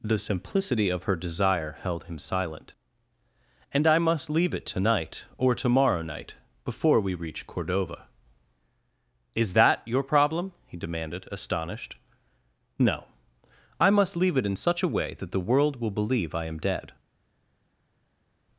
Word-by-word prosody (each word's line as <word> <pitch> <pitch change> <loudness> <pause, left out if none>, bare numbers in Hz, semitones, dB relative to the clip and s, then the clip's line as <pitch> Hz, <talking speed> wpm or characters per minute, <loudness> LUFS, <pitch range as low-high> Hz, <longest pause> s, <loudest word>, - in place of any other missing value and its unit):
The 110 0 +1
simplicity 105 - +1
of 90 0 -2
her 95 - +1
desire 85 -2 0
held 85 -3 -5
him 85 -1 -9
silent. 85 +1 -4 1.0
"And 145 +2 +2
I 160 0 +6
must 165 -3 +1
leave 170 +3 +2
it - - -7
tonight, 95 -3 -1
or 130 -1 +3
tomorrow 125 -6 +3
night, 80 -3 -9 0.3
before - - +3
we 95 -3 -2
reach 85 -3 -7
Cordova." 90 -1 -4 1.3
"Is 110 -5 +1
that, 110 +2 +6
your 125 +4 0
problem?" 150 +6 +2
he - - -13
demanded, 80 -2 -6
astonished. 80 -1 -4 0.8
"No. - - +2 0.7
I - - +6
must 200 -3 +3
leave 180 -3 +2
it 130 - +2
in 100 -1 -1
such 175 - +1
a - - +4
way - - -2
that 95 -2 -9
the 95 -1 -2
world 135 0 +2
will 110 -3 -1
believe 105 -5 -1
I 85 0 -2
am 80 -1 -7
dead. - - -3
105 Hz, 145 wpm, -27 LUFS, 85-140 Hz, 1.3 s, I